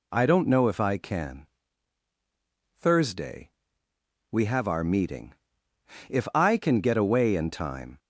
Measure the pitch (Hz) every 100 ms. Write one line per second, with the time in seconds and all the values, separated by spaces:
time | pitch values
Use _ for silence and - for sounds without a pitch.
0 | _ 113 127 180 160 131 120 95 104 101
1 | - 95 73 67 76 _ _ _ _ _
2 | _ _ _ _ _ _ _ _ 170 170
3 | 139 92 67 - - _ _ _ _ _
4 | _ _ _ 110 107 127 101 82 82 98
5 | 87 64 58 - _ _ _ _ _ -
6 | - 131 - 151 185 226 165 120 117 113
7 | 101 123 117 92 80 - 78 65 62 67